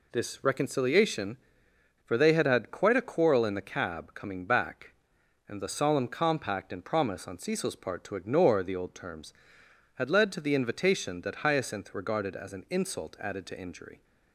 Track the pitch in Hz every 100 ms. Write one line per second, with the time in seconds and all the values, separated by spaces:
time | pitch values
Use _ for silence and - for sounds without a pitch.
0 | _ 120 104 - 139 131 135 - 127 170
1 | 220 - 101 - _ _ _ _ _ _
2 | _ 117 156 160 143 123 104 - 196 247
3 | - - 165 131 110 101 - 143 107 82
4 | 76 - 107 92 90 120 80 - - _
5 | _ _ _ _ - 104 95 - 147 147
6 | 120 - 165 160 - 98 - 92 - 160
7 | 131 90 - 87 - 220 117 - 95 87
8 | - 98 92 147 175 101 92 92 90 -
9 | 92 80 76 _ _ - - _ _ -
10 | 127 190 214 175 151 143 117 - 185 190
11 | - 90 98 - 151 143 - 104 - 107
12 | 92 107 98 - 95 95 - 185 185 -
13 | 80 - 101 95 85 - 92 82 - -
14 | _ _ _